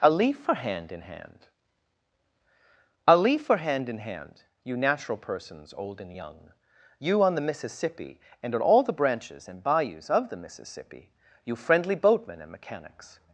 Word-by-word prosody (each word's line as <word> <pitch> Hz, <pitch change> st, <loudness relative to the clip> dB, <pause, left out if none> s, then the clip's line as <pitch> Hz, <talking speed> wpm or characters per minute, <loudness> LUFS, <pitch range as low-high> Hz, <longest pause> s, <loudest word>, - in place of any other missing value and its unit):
A 150 Hz, -, +10 dB
Leaf 235 Hz, -, +1 dB
for 320 Hz, +3 st, 0 dB
Hand 85 Hz, -, -7 dB
in 85 Hz, -, -12 dB
Hand 85 Hz, -, -18 dB, 1.6 s
A 165 Hz, -, +11 dB
leaf 255 Hz, -, +2 dB
for 245 Hz, -6 st, +3 dB
hand 140 Hz, -7 st, -3 dB
in 115 Hz, -2 st, -8 dB
hand; 110 Hz, +1 st, -13 dB, 0.2 s
You 125 Hz, 0 st, -7 dB
natural 140 Hz, +3 st, 0 dB
persons 75 Hz, -2 st, -11 dB
old 100 Hz, +1 st, -10 dB
and 90 Hz, -2 st, -16 dB
young! 80 Hz, -4 st, -16 dB, 0.5 s
You 195 Hz, +8 st, +1 dB
on 185 Hz, -3 st, +4 dB
the 150 Hz, -, -2 dB
Mississippi 155 Hz, -, -7 dB, 0.2 s
and 120 Hz, 0 st, -5 dB
on -, -, -2 dB
all 230 Hz, +4 st, +7 dB
the -, -, -4 dB
branches 120 Hz, -, -3 dB
and 90 Hz, 0 st, -17 dB
bayous 135 Hz, -, -1 dB
of -, -, +1 dB
the -, -, -10 dB
Mississippi! 60 Hz, +1 st, -17 dB, 0.3 s
You 120 Hz, -1 st, -7 dB
friendly 170 Hz, +10 st, +2 dB
boatmen 200 Hz, -, +2 dB
and 75 Hz, -, -17 dB
mechanics! 85 Hz, -, -17 dB
135 Hz, 165 wpm, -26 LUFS, -, 1.6 s, A